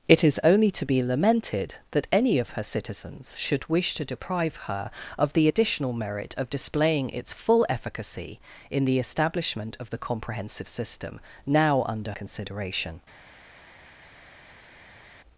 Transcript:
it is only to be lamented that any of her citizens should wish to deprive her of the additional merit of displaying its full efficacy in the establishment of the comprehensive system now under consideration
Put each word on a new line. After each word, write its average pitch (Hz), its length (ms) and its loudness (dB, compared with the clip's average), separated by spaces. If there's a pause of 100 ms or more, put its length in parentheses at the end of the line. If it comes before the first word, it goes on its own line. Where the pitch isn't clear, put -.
it 165 160 8
is 151 200 4
only 202 280 6
to - 140 -2
be 131 180 2
lamented 127 720 0 (160)
that 147 200 0
any 220 280 2
of 120 120 -4
her 110 120 -4
citizens - 760 -4
should - 320 -2
wish 170 260 0
to 147 100 -4
deprive 165 500 -4 (120)
her 101 220 -4 (280)
of 147 160 2
the 156 140 6
additional 156 480 2
merit 104 460 -4
of 127 120 -4
displaying 147 600 0
its - 240 -6
full 233 340 4
efficacy - 720 -4 (300)
in 139 140 2
the 131 140 4
establishment 127 840 -2
of 110 100 -12
the - 80 -6
comprehensive 110 680 -4
system - 520 -2 (260)
now 147 420 4
under 107 240 -4
consideration 95 880 -6 (2250)